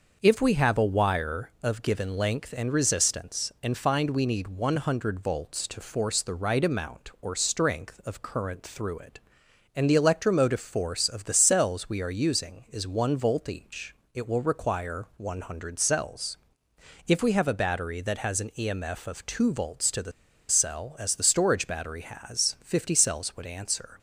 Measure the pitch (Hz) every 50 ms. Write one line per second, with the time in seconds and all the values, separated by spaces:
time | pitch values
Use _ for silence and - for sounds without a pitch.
0 | _ _ _ _ - 196 226 - 262 262 202 143 143 120 113 113 110 101 95 101
1 | 104 98 92 85 80 78 78 85 110 - _ _ - 120 113 117 - - 107 98
2 | 98 95 95 92 104 107 110 147 - - - 127 117 123 139 151 139 - - 87
3 | - - - - 87 87 - - - - - _ - 120 123 - - 143 135 143
4 | 151 147 135 135 135 123 117 101 92 95 92 95 110 135 156 156 - 156 135 120
5 | - 110 95 92 - 98 85 73 73 - - - - - - 104 - - - -
6 | 107 107 - - - - 90 85 98 104 117 131 160 175 139 98 78 71 62 -
7 | _ - - _ - 98 90 - - - - - 165 151 92 78 90 - - -
8 | _ 113 104 - - - - 120 98 95 92 90 - - - - 110 95 85 73
9 | - - _ - _ _ _ _ _ _ _ _ _ _ _ 139 139 143 151 151
10 | 143 160 160 - - 214 196 151 135 123 123 - - - - 107 90 82 90 -
11 | - - 120 110 - - 95 - - - 190 185 143 95 90 90 - - 110 95
12 | 90 87 95 101 143 165 139 - - 87 90 95 - _ - 110 95 92 92 110
13 | 117 127 147 135 120 113 120 160 - - 90 - - _ - - - - - _
14 | _ _ _ 123 117 110 113 123 123 160 156 - - - 95 90 87 87 82 87
15 | 107 _ _ - 104 95 90 92 - - 87 85 85 87 87 - - - 151 156
16 | - - - - - - - _ _ _ _ _ _ _ _ _ - - - -
17 | - - 170 170 247 240 196 202 170 139 110 98 101 90 87 90 87 85 85 87
18 | 90 107 104 - - 110 98 98 104 110 _ - 113 107 98 95 87 80 87 -
19 | - - 87 - - - - - 233 240 151 117 87 78 85 - - - - -
20 | 85 78 - _ _ _ _ _ _ - - - - 82 76 78 92 131 - -
21 | 104 98 - - - - - 170 180 196 127 98 - - 87 82 85 78 80 85
22 | - - 117 - - - 120 - - - - - - - - 165 - - 165 -
23 | - - 80 78 - - - - 90 90 87 92 104 - - - - - - -